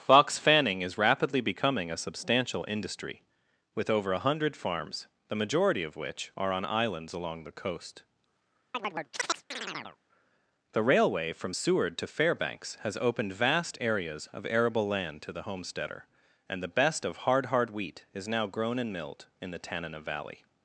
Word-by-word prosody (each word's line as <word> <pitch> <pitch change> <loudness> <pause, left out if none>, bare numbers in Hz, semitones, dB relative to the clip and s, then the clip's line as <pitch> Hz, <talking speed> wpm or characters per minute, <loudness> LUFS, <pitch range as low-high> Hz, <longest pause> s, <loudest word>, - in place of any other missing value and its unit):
Fox 135 +2 +9
fanning 150 -12 +7
is 90 0 -4
rapidly 135 - +4
becoming 100 -4 0
a 80 - -4
substantial 125 +1 0
industry, 105 -3 -5 0.5
with - - -2
over 105 -4 +2
a 95 - -3
hundred 150 +1 +2
farms, 85 - -4 0.2
the - - -5
majority 155 - +2
of 75 -1 -7
which - - -7
are 95 0 -1
on 95 +1 -1
islands 110 -8 -1
along 80 -2 -6
the 75 - -14
coast. - - -8 2.7
The - - +2
railway 80 0 +4
from 90 +2 -7
Seward - - +1
to - - -3
Fairbanks - - 0
has - - -4
opened 120 -5 0
vast 145 - +2
areas 95 -10 -2
of - - -11
arable 115 -2 +2
land 90 -7 -3
to - - -9
the 85 -2 -9
homesteader, 95 -3 -7 0.4
and 95 -1 -4
the 90 -1 -8
best 155 0 +4
of - - -5
hard 130 +1 +3
hard 120 -2 +2
wheat 105 -2 -8
is 100 +2 -9
now 110 -1 0
grown 115 +5 -2
and 115 -4 -3
milled 90 - -9
in 95 -1 -9
the 85 - -8
Tanana 80 -3 -7
Valley. 75 - -8
105 Hz, 160 wpm, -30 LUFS, 90-120 Hz, 2.7 s, Fox